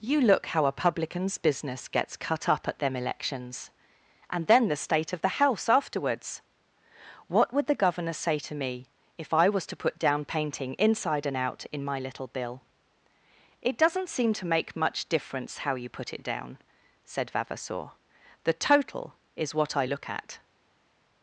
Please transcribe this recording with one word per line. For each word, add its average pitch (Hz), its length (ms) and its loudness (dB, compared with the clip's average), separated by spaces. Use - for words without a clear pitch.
You 277 160 2
look 214 280 6
how 156 180 2
a 139 60 4
publican's 175 680 0
business 135 500 0
gets - 300 -2
cut - 320 -2
up 151 180 2
at - 120 -6
them 135 160 0
elections; 123 720 -6
and 165 160 -2
then 240 200 8
the 151 80 2
state - 380 -2
of 170 80 -6
the - 160 0
house 269 320 2
afterwards! 165 720 0
What 202 260 2
would 277 140 0
the - 160 2
governor 170 300 0
say 156 260 0
to 151 60 -6
me 131 320 -6
if 165 120 -6
I 165 160 6
was 196 200 0
to - 80 -8
put - 240 -2
down 147 260 2
painting 147 540 -4
inside 175 480 2
and 135 100 -2
out 127 300 -4
in 143 180 -6
my 139 140 -4
little 131 260 -8
bill?" 127 380 -8
"It 247 160 -2
doesn't 339 320 2
seem 233 240 2
to 175 200 -2
make - 220 -2
much - 320 -2
difference - 520 -4
how 139 160 0
you 123 120 -8
put - 260 -10
it 139 100 -12
down," 123 340 -6
said 123 240 -4
Vavasor. - 640 -4
"The 160 100 2
total - 600 2
is 147 180 -4
what 151 240 0
I 135 80 2
look 139 260 -4
at." - 300 -8